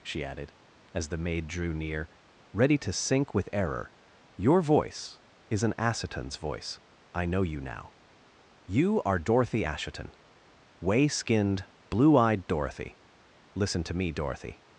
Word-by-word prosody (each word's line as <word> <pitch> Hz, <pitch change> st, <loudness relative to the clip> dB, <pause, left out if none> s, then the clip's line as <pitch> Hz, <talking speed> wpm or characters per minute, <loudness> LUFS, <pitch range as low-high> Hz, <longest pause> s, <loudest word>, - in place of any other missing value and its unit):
she -, -, -5 dB
added, -, -, -10 dB, 0.4 s
as 85 Hz, -, -3 dB
the 85 Hz, -, -5 dB
maid 85 Hz, -1 st, -3 dB
drew 85 Hz, +1 st, -4 dB
near, 80 Hz, 0 st, -5 dB, 0.4 s
ready 130 Hz, +8 st, +5 dB
to -, -, -5 dB
sink 135 Hz, +1 st, +1 dB
with 100 Hz, -3 st, 0 dB
error. 100 Hz, -4 st, -2 dB, 0.4 s
"Your 150 Hz, -, +5 dB
voice 150 Hz, -3 st, +1 dB, 0.3 s
is 105 Hz, 0 st, -1 dB
an 110 Hz, -2 st, +2 dB
Assheton's 110 Hz, -, -3 dB
voice. -, -, -7 dB, 0.3 s
I 90 Hz, +1 st, -2 dB
know 90 Hz, +3 st, 0 dB
you 80 Hz, -6 st, -3 dB
now. 65 Hz, -1 st, -11 dB, 0.7 s
You 170 Hz, -, +3 dB
are 95 Hz, -2 st, +2 dB
Dorothy 115 Hz, +8 st, +2 dB
Assheton -, -, -6 dB, 0.7 s
whey 115 Hz, -, +4 dB
skinned, 100 Hz, -8 st, +1 dB, 0.2 s
blue 140 Hz, -, +7 dB
eyed 110 Hz, -7 st, +4 dB
Dorothy. -, -, -4 dB, 0.6 s
Listen 95 Hz, -3 st, -1 dB
to 85 Hz, -, -6 dB
me, 90 Hz, -2 st, -1 dB
Dorothy. -, -, -7 dB
95 Hz, 140 wpm, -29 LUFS, 85-120 Hz, 0.7 s, blue